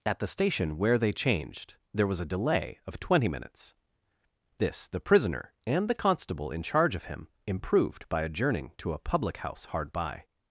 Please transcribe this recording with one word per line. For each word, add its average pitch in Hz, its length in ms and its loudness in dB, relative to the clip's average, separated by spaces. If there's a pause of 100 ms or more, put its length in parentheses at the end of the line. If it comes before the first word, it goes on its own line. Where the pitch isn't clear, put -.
At 104 140 0
the - 100 -2
station 80 520 0
where 113 180 4
they 107 140 2
changed - 640 -2 (180)
there 104 140 4
was 95 120 0
a 87 60 -2
delay 92 640 -2
of - 120 -10
twenty 147 280 4
minutes. - 480 -6 (840)
This - 300 -2
the 90 120 -6
prisoner 101 540 2 (140)
and 170 200 0
the 233 60 0
constable 80 560 0
in 82 140 -2
charge 156 320 2
of 85 100 -6
him - 220 -10 (180)
improved 98 640 0
by 80 140 0
adjourning 80 540 -2
to - 160 -4
a 76 60 -6
public 135 380 0
house - 280 -8
hard - 280 -4
by. 82 300 -4 (260)